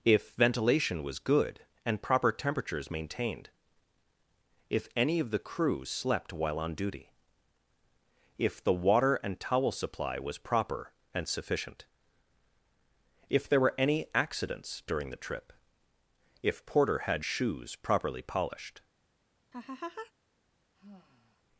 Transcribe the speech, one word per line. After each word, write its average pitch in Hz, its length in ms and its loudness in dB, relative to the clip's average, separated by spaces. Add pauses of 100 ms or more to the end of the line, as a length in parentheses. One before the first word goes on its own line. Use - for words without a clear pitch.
If 110 260 6
ventilation 120 720 2
was 69 160 -6
good 123 400 2 (260)
and 110 160 0
proper 131 300 2
temperatures 135 580 -4
maintained; 80 600 -6 (1160)
if - 280 -2
any 147 240 2
of 127 100 -2
the 104 80 0
crew 95 480 -2
slept - 480 -2
while 78 240 0
on 80 160 -2
duty; 92 380 -6 (1300)
if - 240 0
the 98 100 4
water 110 420 4
and 101 240 -6
towel 131 320 0
supply 69 460 -4
was 69 220 -6
proper 104 520 -2 (220)
and 87 140 -4
sufficient; - 580 -6 (1400)
if 135 180 2
there 139 120 6
were 131 180 4
any 147 380 2
accidents - 720 -2
during 73 240 -2
the - 120 -10
trip; - 300 -8 (880)
if - 240 0
porter 113 400 2
had 80 180 0
shoes 76 540 -4
properly 78 460 0
polished. - 600 -4 (2750)